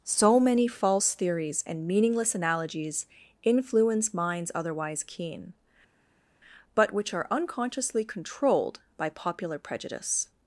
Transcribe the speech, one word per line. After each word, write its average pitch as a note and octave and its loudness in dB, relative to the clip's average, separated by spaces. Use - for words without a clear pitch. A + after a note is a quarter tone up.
So A3 6
many A#3+ 4
false G3 2
theories E3+ -2
and E3 -6
meaningless A3+ 2
analogies E3 -2
influence A3+ 2
minds F3 -2
otherwise D#3 -4
keen, F3 -10
but - 2
which G3+ -4
are F3 -2
unconsciously B3 -2
controlled F#3 0
by D#3 -2
popular D#3+ -6
prejudice. - -6